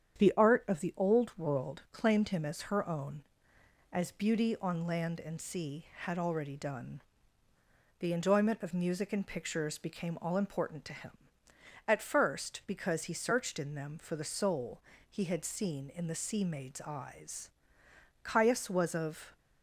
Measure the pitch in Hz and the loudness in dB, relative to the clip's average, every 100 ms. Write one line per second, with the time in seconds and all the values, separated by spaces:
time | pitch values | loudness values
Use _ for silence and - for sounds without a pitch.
0 | _ - 196 - 214 247 - 185 180 - | _ 6 6 10 8 6 2 -2 -2 0
1 | 196 233 233 - 160 139 139 - - - | 4 4 2 -4 -2 0 -2 -10 -16 0
2 | 226 214 214 175 151 - - 202 - 156 | 4 4 4 0 -2 -4 -2 -2 0 -4
3 | 139 143 - _ _ _ _ _ _ 185 | -6 -10 -14 _ _ _ _ _ _ -4
4 | 170 - 208 226 226 226 185 170 170 170 | -4 0 2 4 2 0 -2 -2 0 0
5 | 165 165 - 160 - 185 156 147 - - | -2 -4 -6 -8 -6 -6 -6 -8 -12 -10
6 | - 175 175 160 143 143 147 131 131 143 | -4 -2 0 -2 -4 -6 -6 -6 -10 -14
7 | _ _ _ _ _ _ _ _ _ _ | _ _ _ _ _ _ _ _ _ _
8 | 180 170 175 202 214 226 170 180 180 180 | -2 2 6 6 6 2 -2 0 0 0
9 | 202 202 190 170 - 165 151 - 165 - | 0 -2 -2 -6 -4 -2 -2 -4 -8 -6
10 | 170 165 170 185 202 - 156 - - 127 | -6 -4 0 0 0 -2 -4 -6 -12 -12
11 | - - _ _ - _ - - - 214 | -14 -18 _ _ -20 _ -20 -10 0 0
12 | - 294 190 156 - - - 196 - 165 | 2 2 2 0 -10 -12 -8 -4 -2 -2
13 | - 165 - 160 - - 143 147 143 160 | -2 -6 0 -2 -2 -6 -6 -6 -8 -12
14 | - 156 147 - 202 156 117 95 - - | -8 -6 -6 0 0 0 -4 -10 -18 -20
15 | _ - 175 170 - - 202 139 139 175 | _ -4 -2 -2 -4 -4 -4 -4 -8 -6
16 | 170 160 - 214 180 151 131 - 156 147 | -6 -4 -4 -2 -2 -2 -10 -12 -8 -8
17 | 131 - 151 - - _ _ _ - - | -10 -14 -12 -12 -14 _ _ _ -20 -20
18 | - _ - 226 220 247 - 180 170 170 | -20 _ 0 4 6 4 0 0 2 0
19 | 156 165 - _ _ _ | -4 -6 -18 _ _ _